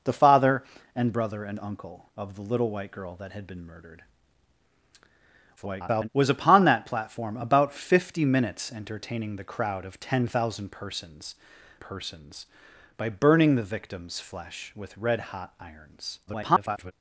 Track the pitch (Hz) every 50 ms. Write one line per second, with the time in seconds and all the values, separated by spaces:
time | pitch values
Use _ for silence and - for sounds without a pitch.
0 | _ 139 123 - 147 139 139 135 131 131 135 131 - - - - - _ _ 123
1 | 120 120 95 117 113 107 107 104 104 101 101 104 101 101 101 - - 87 90 -
2 | - _ _ 110 104 95 95 104 101 101 123 120 120 110 104 101 98 101 - 101
3 | 95 87 90 87 98 95 92 104 98 87 95 90 85 85 82 82 85 82 80 69
4 | - _ _ _ _ _ _ _ _ _ _ _ _ _ _ _ _ _ _ -
5 | _ _ _ _ _ _ _ _ _ _ _ _ - 101 95 95 90 92 117 110
6 | 107 110 - 139 143 127 135 - - 151 180 202 190 156 123 107 - - 131 113
7 | 110 110 - - 113 107 107 123 117 113 139 139 147 143 - - - - 185 180
8 | 180 - - 170 151 135 131 131 123 101 82 - - - 120 107 104 - 110 104
9 | - - 117 117 110 107 104 98 98 - - - 117 104 98 92 87 95 - -
10 | - - 135 131 123 113 - 123 113 117 101 - 101 92 - - 101 101 - -
11 | - 82 76 78 - - - _ _ - - - - - - _ - - 98 92
12 | - - - 80 76 71 71 - - _ _ - - - - - - _ _ -
13 | 107 113 101 92 139 147 156 165 160 151 139 120 107 90 110 101 - _ 101 90
14 | 87 85 - - - - - 90 85 85 - - - - _ 107 101 - - 98
15 | 107 117 117 110 - - - 95 90 - _ _ 90 85 80 78 76 76 - _
16 | - - - - _ - 107 110 107 - 170 - - - 104 - - 95 _ _